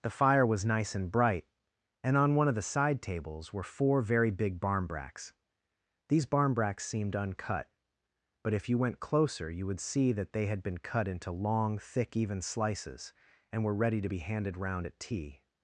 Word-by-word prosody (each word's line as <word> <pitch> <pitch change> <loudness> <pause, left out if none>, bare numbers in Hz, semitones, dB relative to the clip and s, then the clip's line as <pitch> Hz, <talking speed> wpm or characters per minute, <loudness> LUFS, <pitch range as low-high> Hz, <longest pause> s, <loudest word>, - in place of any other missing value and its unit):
The 115 - -1
fire 135 +2 +6
was 110 -2 +1
nice 110 -3 +1
and 95 -3 -3
bright 115 -7 +3 0.6
and 130 +3 +4
on 145 +1 +6
one 150 0 +5
of 140 - +3
the 110 - -1
side 140 +2 +1
tables 80 -4 -8
were 100 - -4
four 135 +8 +2
very 115 -1 +3
big 100 -2 -2
barmbracks. 85 -8 -3 0.7
These 150 -1 +4
barmbracks 125 -7 +2
seemed 105 -3 -3
uncut; 100 -2 -4 0.7
but 110 - -1
if 105 +3 -2
you 120 - +4
went 125 -3 0
closer 150 - +1
you 90 +3 -6
would 95 -4 -4
see 130 +2 +2
that 100 -3 -5
they 110 -1 -1
had 100 -3 -3
been 90 -4 -4
cut 105 +2 -2
into 90 0 -6
long 105 +3 0
thick 115 +2 -4
even 105 -4 -1
slices 105 +3 -4 0.4
and 110 -1 -1
were 105 -1 0
ready 110 0 +2
to 100 - -2
be 100 -2 -3
handed 100 +1 -4
round 90 -2 -4
at 85 - -10
tea. 70 -1 -8
105 Hz, 190 wpm, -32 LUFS, 95-120 Hz, 0.7 s, fire